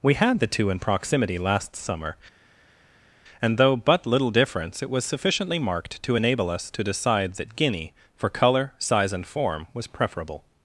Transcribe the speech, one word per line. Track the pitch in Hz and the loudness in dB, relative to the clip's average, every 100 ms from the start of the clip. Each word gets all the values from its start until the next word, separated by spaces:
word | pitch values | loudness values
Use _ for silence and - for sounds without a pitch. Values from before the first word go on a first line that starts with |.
We | 135 | 4
had | 143 226 247 | 4 4 4
the | 110 | 0
two | - 101 | 2 0
in | 92 | 0
proximity | - 98 - 143 101 90 | 0 0 0 0 0 0
last | 92 101 - | 0 0 -2
summer, | - - 82 80 - - _ _ _ _ _ _ _ _ _ - - | -10 -8 -6 -6 -10 -20 _ _ _ _ _ _ _ _ _ -20 -2
and | 113 113 | 0 4
though | 135 127 | 4 4
but | 139 180 - | 2 2 2
little | 123 127 | 0 4
difference, | 113 135 92 82 - | 2 2 -2 -6 -8
it | - | -4
was | 131 - | -4 -4
sufficiently | 139 190 - 185 170 | -2 -2 -2 -4 -2
marked | 117 87 - - | -2 -4 -6 -10
to | - | -2
enable | 117 117 127 87 | 2 2 2 -2
us | 87 - | -4 -6
to | - | -6
decide | 101 95 123 107 95 | -4 -2 2 2 0
that | 95 - - | -6 -10 -2
Guinea | 151 90 80 _ _ _ | 0 0 -8 _ _ _
for | 101 | -4
color, | - 127 131 135 _ | 2 4 4 -2 _
size | - 110 98 | 0 2 2
and | 95 - | -2 -6
form, | 151 123 78 80 | -4 -2 -4 -8
was | 120 - | -10 -12
preferable. | - 113 - 78 76 _ _ | -2 -2 -2 -8 -12 _ _